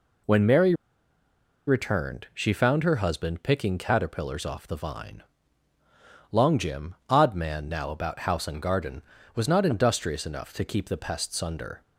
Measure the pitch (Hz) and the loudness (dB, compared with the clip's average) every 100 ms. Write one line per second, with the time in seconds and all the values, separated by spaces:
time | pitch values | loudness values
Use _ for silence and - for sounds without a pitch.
0 | _ _ - 107 104 139 185 175 _ _ | _ _ 2 4 6 6 6 2 _ _
1 | _ _ _ _ _ _ - 131 - 98 | _ _ _ _ _ _ 0 0 2 -2
2 | 67 64 - - 110 101 120 151 165 139 | -2 -8 -14 -2 -2 2 4 4 2 2
3 | 92 82 82 85 - 139 104 90 - 117 | 0 0 -4 -4 0 0 0 -2 0 0
4 | 85 - 71 73 78 - - - 85 - | 0 -6 -6 -6 -6 -8 -8 -8 -8 -8
5 | - - _ _ _ _ _ _ _ _ | -14 -18 _ _ _ _ _ _ _ _
6 | - - _ 107 143 139 87 69 76 - | -20 -20 _ 4 4 4 0 -6 -10 -12
7 | - 135 151 90 80 76 73 78 71 76 | 2 4 4 2 -4 -4 -6 -6 -6 -6
8 | 82 - - 85 - 80 90 95 76 67 | -6 -4 -2 -2 -4 -6 -2 -2 -2 -12
9 | _ - - - 113 180 196 107 - - | _ -20 -10 -6 0 2 2 2 2 2
10 | - 73 80 71 - - 95 107 - 87 | -6 -6 -6 -10 -10 -8 -4 -4 -4 -8
11 | - - - - 82 80 57 - _ | -6 -6 -6 -6 -6 -6 -10 -14 _